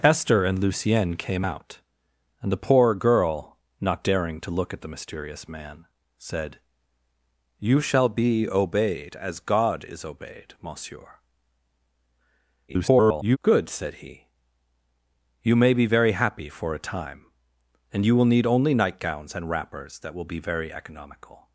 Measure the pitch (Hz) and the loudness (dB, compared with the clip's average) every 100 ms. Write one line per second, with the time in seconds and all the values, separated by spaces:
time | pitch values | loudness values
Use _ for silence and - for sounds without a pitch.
0 | 151 156 - 110 90 95 98 95 107 110 | 4 2 2 2 4 2 0 0 0 2
1 | 90 85 - 95 95 76 _ - _ _ | 0 -4 -4 -4 -4 -6 _ -20 _ _
2 | _ _ _ _ 101 95 - 135 120 98 | _ _ _ _ -4 -4 4 6 6 4
3 | 117 120 85 76 - _ _ _ 95 85 | 4 4 2 -2 -10 _ _ _ -2 0
4 | - 95 85 80 98 87 87 - 80 78 | 0 0 0 -6 -6 -4 -4 -8 -12 -14
5 | - 80 73 73 - 78 76 76 85 _ | -12 -12 -10 -12 -14 -14 -14 -18 _ _
6 | _ _ - 82 76 - _ _ _ _ | _ _ -8 -6 -6 -12 _ _ _ _
7 | _ _ _ _ _ _ 104 139 - 135 | _ _ _ _ _ _ 2 2 4 2
8 | 127 110 120 113 110 95 95 101 110 80 | 2 2 2 2 2 0 2 0 0 -2
9 | 71 - 95 80 - 104 113 80 - 82 | -8 -10 -10 -10 0 2 2 -2 -10 -12
10 | 78 73 - - - - - 73 - - | -12 -14 -16 -16 -20 -16 -14 -12 -14 -16
11 | - - _ _ _ _ _ _ _ _ | -20 -20 _ _ _ _ _ _ _ _
12 | _ _ _ _ _ _ _ 92 87 131 | _ _ _ _ _ _ _ -2 4 4
13 | 110 76 101 131 - 170 80 - 78 - | 4 2 0 0 4 2 0 -8 -10 -10
14 | - - _ _ _ _ _ _ _ _ | -18 -18 _ _ _ _ _ _ _ _
15 | _ _ _ _ 113 117 123 123 117 117 | _ _ _ _ 2 4 6 4 4 4
16 | 113 95 117 - 73 - 85 78 - 92 | 2 2 -2 -2 -14 -8 -6 -6 -8 -8
17 | 71 71 _ _ _ _ _ _ _ 104 | -8 -14 _ _ _ _ _ _ _ 0
18 | 104 120 120 120 117 123 143 127 95 - | 2 4 6 4 4 2 2 2 0 -2
19 | 85 76 73 95 82 82 - 73 71 - | -6 -6 -10 -10 -4 -4 -6 -12 -14 -14
20 | 82 85 82 85 78 82 80 80 - 76 | -12 -10 -8 -8 -4 -6 -6 -10 -14 -16
21 | 71 - - - _ | -18 -20 -20 -20 _